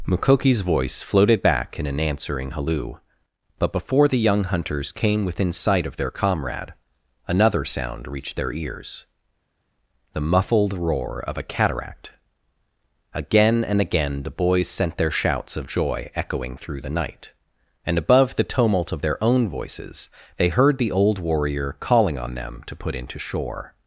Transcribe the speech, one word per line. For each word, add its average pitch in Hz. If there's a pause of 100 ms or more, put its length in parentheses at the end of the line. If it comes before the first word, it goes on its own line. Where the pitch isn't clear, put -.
Mukoki's 127
voice 73
floated 104
back 67
in 76
an 71
answering 69
halloo, 69 (600)
but 87
before 135
the 135
young 104
hunters 85
came 107
within 90
sight 95
of 76
their 67
comrade 76 (540)
another 92
sound 60
reached 69
their 64
ears, 71 (1080)
the -
muffled 95
roar 67
of 65
a 69
cataract! - (1000)
Again 107
and 101
again 71
the 71
boys 90
sent 87
their 80
shouts 73
of 69
joy 67
echoing 65
through 69
the 69
night, - (540)
and 87
above 127
the -
tumult 101
of 78
their 78
own 120
voices - (280)
they 87
heard 131
the 117
old 98
warrior 73
calling 98
on 60
them 58
to -
put 76
into 64
shore. 62 (140)